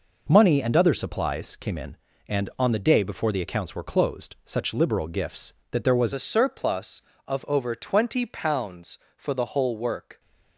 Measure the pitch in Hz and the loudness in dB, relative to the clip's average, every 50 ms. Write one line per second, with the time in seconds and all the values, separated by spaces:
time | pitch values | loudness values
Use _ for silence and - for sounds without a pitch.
0 | _ _ _ _ _ - 151 202 226 185 151 143 107 117 120 156 180 175 123 - | _ _ _ _ _ 6 8 8 8 8 6 4 2 2 2 4 4 4 2 2
1 | - 90 - - 85 76 71 78 85 - - - - 110 90 76 67 73 76 _ | -2 -4 -2 -2 -2 -2 -2 -4 -6 -8 -8 -6 -6 -6 -4 -4 -6 -10 -12 _
2 | _ _ _ _ _ - 104 101 101 101 - - 131 127 113 104 98 156 151 113 | _ _ _ _ _ -4 -4 -2 -2 -4 -2 0 0 0 0 2 4 4 4 4
3 | 98 98 95 - - 110 101 95 87 - - 113 92 - - 95 - - - 185 | 4 0 -4 -2 -2 0 0 0 -2 -2 -4 -4 -4 -4 -6 -8 -8 0 2 2
4 | 151 85 - - - - - _ _ - - 123 - - - 117 156 143 113 92 | 2 2 0 -6 -12 -16 -16 _ _ -4 -4 -2 -2 -2 0 0 0 0 0 -2
5 | 80 82 85 98 85 76 - - - - _ _ _ _ - 120 - 131 127 123 | -2 -4 -4 -4 -4 -4 -4 -6 -6 -6 _ _ _ _ -6 0 2 2 4 4
6 | 123 107 139 135 - - - 214 247 262 _ - - 113 98 95 98 - - - | 2 0 0 -2 -2 0 2 2 2 0 _ -4 -2 -2 -2 -2 -4 -8 -8 -10
7 | _ _ _ _ _ - 135 135 - - 143 139 120 123 117 _ - - - 208 | _ _ _ _ _ -4 -4 -4 -2 0 -2 0 0 -2 -6 _ -6 0 2 2
8 | 233 226 - 254 247 - - - - 156 151 135 113 98 90 87 87 - - _ | 2 2 -2 -4 -4 -4 -8 -4 -2 0 0 0 -2 -6 -10 -12 -10 -12 -12 _
9 | _ _ _ _ - - 135 123 120 - - 143 131 127 117 107 117 120 107 87 | _ _ _ _ -6 -4 -2 -2 -4 -2 0 0 0 0 -2 -2 -2 -4 -4 -4
10 | _ _ - _ _ _ _ _ _ _ _ | _ _ -20 _ _ _ _ _ _ _ _